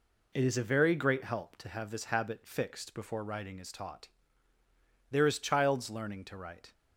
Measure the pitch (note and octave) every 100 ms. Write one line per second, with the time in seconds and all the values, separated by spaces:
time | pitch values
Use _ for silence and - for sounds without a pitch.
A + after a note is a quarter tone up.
0 | _ _ _ C#3 B2+ A#2+ A2+ C3+ D#3+ E3
1 | C3+ C3 B2 A#2 E2+ - - A2 A2 A2
2 | - A#2 A2+ A2 - - G#2 - - -
3 | - A2 G#2+ G#2+ G2 F#2+ F2+ - F#2+ D2
4 | - _ _ _ _ _ _ _ _ _
5 | _ C#3 D3 - - C#3+ C#3 C3+ A#2 A2
6 | A2 G2 F#2 G2 F2 F2 - _ _